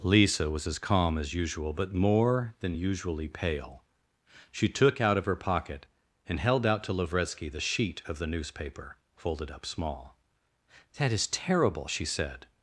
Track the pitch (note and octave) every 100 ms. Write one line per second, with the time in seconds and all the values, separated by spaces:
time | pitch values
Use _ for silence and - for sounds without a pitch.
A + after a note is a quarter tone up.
0 | F#2 G#2 G2 - D#2 D#2 E2+ D#2+ - G2
1 | E2+ D#2 D2 F2 E2 D#2+ D#2 D2+ F#2+ F#2+
2 | G2 G#2+ A#2 B2+ A#2 - F#2+ E2 F#2+ F#2
3 | F2+ D#2 D#2 - F2+ D2 - - _ _
4 | _ _ _ - - - G#2+ - C#3 C3
5 | A2 G2 G2 F2 - F2 - C#2+ - _
6 | _ _ - D#2+ G2+ C3 A2+ G#2+ - F#2
7 | F2 F2+ E2+ - D#2 C#2+ - - G#2 -
8 | - D#2+ E2 E2 D2+ - D2 - C#2+ -
9 | _ _ F2 D#2 D2+ - - - D#2 C#2
10 | - _ _ _ _ _ _ - _ -
11 | C#3 G#2+ - - - F3+ B2 D#2 C#2 -
12 | D2+ - D2 C2+ - _